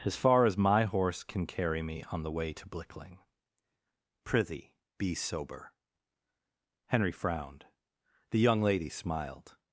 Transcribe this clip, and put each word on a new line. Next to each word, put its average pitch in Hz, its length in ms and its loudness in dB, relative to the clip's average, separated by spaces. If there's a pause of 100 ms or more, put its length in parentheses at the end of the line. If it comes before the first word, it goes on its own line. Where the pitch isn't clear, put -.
As 98 120 -2
far 127 320 6
as 95 100 2
my 101 280 4
horse 92 380 0
can 90 220 -4
carry 80 380 -2
me 80 280 -8
on 85 120 -4
the 78 80 -4
way 80 220 -4
to - 140 -14
Blickling."" 92 520 -12 (1040)
Prithee, 85 540 -2 (200)
be 92 160 -2
sober," 73 600 -8 (1120)
Henry 104 240 2
frowned. 73 540 -6 (680)
The 113 80 2
young 113 240 4
lady 95 260 2
smiled. 76 680 -8 (160)